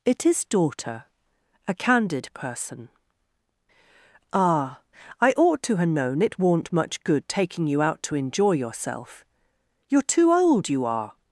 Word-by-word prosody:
It 245 +5 0
is 335 0 +3
DAUGHTER 145 - -2 0.6
(a 200 - -1
candid 205 - +1
person). 120 -1 -9 1.4
Ah, 160 -9 +1 0.4
I 245 +2 +5
ought 320 -2 +4
to 230 -3 0
ha' 175 - +1
known 145 -2 -1
it 220 -3 -1
warn't 175 -3 +1
much 165 -3 -2
good 150 -6 0
taking 175 -4 -2
you 145 0 0
out 155 +1 0
to 150 - -4
enjoy 150 +9 +1
yourself 125 -9 -6 0.7
you're 280 0 +4
too 335 +5 +4
old, 340 - +4
you 135 -3 -1
are! 115 -2 -4
170 Hz, 145 wpm, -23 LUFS, -, 1.4 s, I